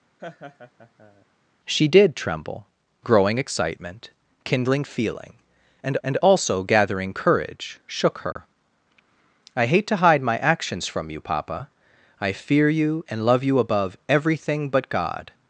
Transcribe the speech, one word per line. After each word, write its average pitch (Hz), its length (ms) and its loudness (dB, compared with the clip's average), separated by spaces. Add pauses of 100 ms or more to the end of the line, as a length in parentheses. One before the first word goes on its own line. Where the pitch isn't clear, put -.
(1600)
She - 220 0
did 175 280 6
tremble: - 520 -8 (360)
growing 110 360 4
excitement, 90 720 -6 (320)
kindling 131 400 0
feeling, - 500 -6 (500)
and 135 200 -4
and 135 140 -4
also 170 460 2
gathering 95 500 2
courage, - 720 -2
shook - 320 -2
her. - 260 -10 (1080)
"I 120 100 2
hate 175 220 2
to 214 100 0
hide 165 260 4
my 117 160 0
actions 143 480 -2
from 80 240 -6
you, 78 100 -10
papa. 82 480 -6 (520)
I 98 120 -2
fear 147 360 2
you 156 400 -2
and 110 160 -4
love 123 180 4
you 135 160 2
above 104 380 -2 (100)
everything 151 600 -2
but 131 200 -2
God. 82 440 -4 (160)